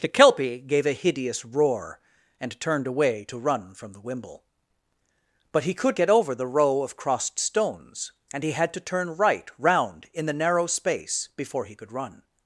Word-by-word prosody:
The - - 0
kelpie 145 - +7
gave 145 +3 +1
a 145 - +3
hideous 135 -6 -2
roar, 125 -2 0 0.4
and 120 -2 -8
turned 150 -5 -1
away 130 -5 +1
to 125 - -10
run 120 -8 -2
from 105 0 -15
the 100 - -20
wimble. 125 +2 -10 1.1
But 155 - +2
he 185 +1 -1
could 265 -5 0
get 175 +2 +2
over 215 - +5
the 130 0 -4
row 140 0 +3
of 130 - -8
crossed - - -1
stones, - - -2 0.2
and 140 +2 -6
he 155 - 0
had 165 +2 0
to 185 - -7
turn 180 -3 -4
right 210 +1 +2
round - - +2
in 160 - -5
the 150 - -1
narrow 170 +3 +2
space 170 0 -1
before - - -5
he 105 0 -18
could 110 +2 -18
run. 130 -2 -9
145 Hz, 190 wpm, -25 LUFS, 125-170 Hz, 1.1 s, kelpie